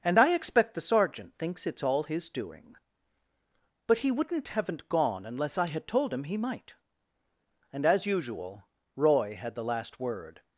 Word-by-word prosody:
"And 175 +4 +5
I 275 +10 +8
expect 235 -9 +5
the 165 - -4
sergeant 200 +3 +2
thinks 175 +2 -4
it's - - -3
all 140 +3 0
his 165 +2 -3
doing." - - -10 1.1
"But 230 0 +4
he 270 +2 0
wouldn't 315 +3 -3
haven't 195 -7 -5
gone 130 - 0
unless 145 +10 0
I 175 - +2
had 160 -1 -7
told 255 +4 0
him 135 - -5
he 195 +8 -5
might." 245 +4 -6 1.0
And 140 +2 -6
as 195 +4 +4
usual 115 - -4 0.3
Roy 140 -8 +3
had 120 +2 -9
the 115 -2 -7
last 115 0 -4
word. 125 -2 -7
165 Hz, 170 wpm, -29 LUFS, 130-220 Hz, 1.1 s, I